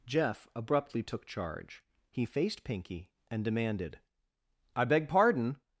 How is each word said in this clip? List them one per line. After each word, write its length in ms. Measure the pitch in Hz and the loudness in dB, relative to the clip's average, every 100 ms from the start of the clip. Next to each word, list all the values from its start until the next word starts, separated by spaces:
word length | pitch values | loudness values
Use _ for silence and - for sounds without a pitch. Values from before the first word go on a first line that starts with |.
Jeff 420 | 117 143 139 98 - | 0 0 0 -2 -10
abruptly 480 | - 113 143 139 117 | -10 2 0 2 -4
took 220 | - 117 | -4 -8
charge. 580 | - - 82 80 85 - _ _ _ | -8 -6 -6 -6 -12 -20 _ _ _
He 140 | - | -6
faced 380 | 117 139 202 - | -2 -2 -2 -4
Pinky 500 | - 101 - 87 90 _ _ | -6 -6 -6 -10 -10 _ _
and 180 | 113 | -2
demanded, 540 | 107 113 113 101 85 - _ _ _ _ _ _ _ | 0 0 0 -2 -6 -8 _ _ _ _ _ _ _
"I 100 | - | -2
beg 220 | 123 151 147 | 2 2 4
pardon!" 540 | 180 226 151 117 139 _ _ | 4 6 4 -2 -4 _ _